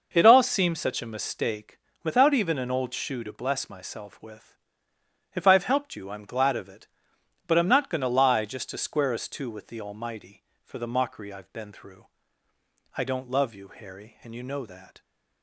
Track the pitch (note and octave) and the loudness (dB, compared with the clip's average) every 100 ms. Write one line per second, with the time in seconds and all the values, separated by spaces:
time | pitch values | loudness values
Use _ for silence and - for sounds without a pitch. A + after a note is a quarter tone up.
0 | _ E3+ G#3 C4 B3 - F3+ D#3+ C3+ - | _ 8 10 10 8 0 0 0 -4 -4
1 | A#2 A2 - - B2+ G#2+ - _ _ _ | -8 -8 -8 -4 -2 -2 -10 _ _ _
2 | E3 A#3 C#4+ C#4 E3+ D3 B2 B2+ B2+ - | 0 4 4 4 0 -2 -2 -2 -2 -6
3 | - C3 G#2+ G#2 B2+ C3+ - F#2+ F#2 A2 | -6 -6 -6 -6 -4 -4 -6 -12 -12 -12
4 | G#2 - A2 G#2+ _ _ _ _ _ _ | -14 -16 -16 -16 _ _ _ _ _ _
5 | _ _ _ F3+ F#3+ F#3+ - C#4+ - A2+ | _ _ _ 2 6 6 4 0 0 -12
6 | F#2+ G#2 G2+ B2 C3+ B2 F#2+ G2 - _ | -8 -10 -6 0 0 0 -6 -18 -20 _
7 | _ _ _ _ - E3+ F3 C4+ C#4+ D#3 | _ _ _ _ 0 2 4 2 0 -2
8 | C3 B2 C3 A#2 G#2+ B2+ - A#2+ - D3+ | 0 4 4 4 0 -8 -8 -8 -4 -2
9 | C#3 A#2 - - C3 G#2+ - A#2 G#2 G#2 | 0 -2 -6 -8 -8 -8 -10 -10 -10 -8
10 | A#2 A2+ G2 G2+ _ _ _ A#2+ A#2 B2+ | -8 -10 -14 -20 _ _ _ -8 -2 0
11 | B2+ - G2+ G2 F#2 A2+ G#2 - G2+ F#2+ | -2 -4 -10 -12 -12 -10 -10 -14 -20 -20
12 | G#2+ _ _ _ _ _ _ _ _ - | -20 _ _ _ _ _ _ _ _ -6
13 | B2 C3 B2+ C3 C3 G2+ G2 - G2+ F#2+ | -4 -4 -2 0 0 -4 -18 -16 -14 -14
14 | G#2+ _ A#2 A#2 B2+ C#3+ A2 F#2 F#2+ - | -16 _ -14 -10 -8 -8 -8 -14 -18 -20
15 | _ _ _ _ | _ _ _ _